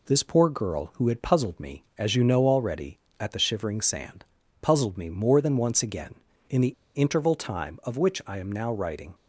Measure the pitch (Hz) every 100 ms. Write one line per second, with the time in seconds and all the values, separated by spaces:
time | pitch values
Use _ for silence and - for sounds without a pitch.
0 | - 139 - 165 165 139 98 78 78 -
1 | 120 117 - 170 110 85 69 69 _ -
2 | 107 123 123 127 131 135 110 76 69 -
3 | _ _ 104 101 - 110 110 107 - 73
4 | - - - _ _ _ - 156 113 92
5 | 82 90 113 143 151 131 117 113 113 98
6 | 73 - _ _ _ 131 127 - _ -
7 | 143 160 156 160 - 92 73 - - 120
8 | 185 185 - 98 92 101 117 110 87 76
9 | 73 90